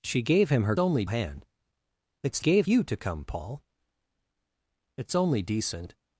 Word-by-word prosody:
She 125 - -1
gave 175 - +4
him 130 -6 +3
her 110 +1 +1
only 170 - +2
hand. 95 -9 -5 0.8
"It's 140 - -3
gave 185 +5 +4
you 235 +2 +4
to 115 - -5
come, 75 -4 -7
Paul." - - -10 1.3
"It's - - -7
only 170 - +2
decent. 90 -4 -4
120 Hz, 145 wpm, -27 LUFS, -, 1.3 s, gave